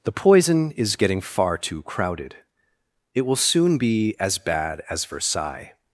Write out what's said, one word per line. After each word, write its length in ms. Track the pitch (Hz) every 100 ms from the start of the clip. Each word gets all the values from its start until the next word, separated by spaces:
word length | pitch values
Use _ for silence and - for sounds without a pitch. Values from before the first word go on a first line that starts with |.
The 80 | -
poison 600 | - 196 196 170 160 156
is 240 | - 107
getting 260 | - 101 95
far 360 | - - 92 85
too 260 | - 80
crowded. 520 | - - 90 82 67 - _ _ _ _ _ _ _
It 80 | 127
will 140 | 127
soon 420 | 131 - 170 175 151
be 400 | 120 110 107 -
as 200 | 98 -
bad 440 | - 80 80 78 -
as 160 | 80
Versailles. 720 | - 73 - - 76 67 - _ _